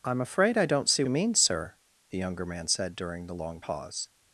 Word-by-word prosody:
"I'm 125 0 -2
afraid 195 - +2
I 205 - +5
don't 145 -3 +1
see 145 - +5
you 130 - -1
mean 190 - 0
sir," 80 - +4 0.3
the 95 - -7
younger 90 -1 -6
man 85 -1 -9
said 90 0 +1
during 85 -1 -9
the 90 - -11
long 80 -1 -9
pause. - - -7
95 Hz, 220 wpm, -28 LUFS, 85-140 Hz, 0.3 s, I